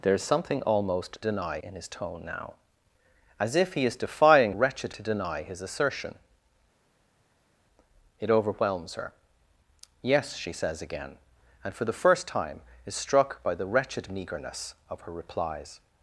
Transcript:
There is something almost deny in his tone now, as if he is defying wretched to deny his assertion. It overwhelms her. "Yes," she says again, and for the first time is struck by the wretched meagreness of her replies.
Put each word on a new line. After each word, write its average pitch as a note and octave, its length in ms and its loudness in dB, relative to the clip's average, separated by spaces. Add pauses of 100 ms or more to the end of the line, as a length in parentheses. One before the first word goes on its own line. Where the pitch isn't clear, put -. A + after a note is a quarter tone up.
There G2 140 4
is F#2+ 80 -4
something D3+ 400 0
almost G2 580 0
deny F#2 420 -4
in F#2 120 -14
his F2 120 -12
tone E2+ 380 -10
now, E2+ 300 -10 (840)
as A2+ 160 -2
if F3+ 180 4
he C#3 120 0
is A#2 100 2
defying C3+ 580 8
wretched A#2+ 440 -2
to - 120 -14
deny G#2 380 -2
his F#2 220 -10
assertion. F#2+ 560 -4 (2000)
It A2 120 0
overwhelms G2+ 640 2
her. - 180 -8 (880)
"Yes," C3+ 360 0
she - 160 -8
says D#2+ 280 -4
again, C#2+ 360 -10 (480)
and G2 100 -6
for A#2+ 100 -4
the A2 160 -2
first - 260 6
time D#2+ 340 -4 (240)
is G2+ 100 -10
struck - 480 2
by F2+ 120 -2
the F#2+ 100 -4
wretched A2+ 440 -2
meagreness F2+ 680 -10 (140)
of F2+ 120 -10
her F2 120 -12
replies. D#2+ 680 -8 (220)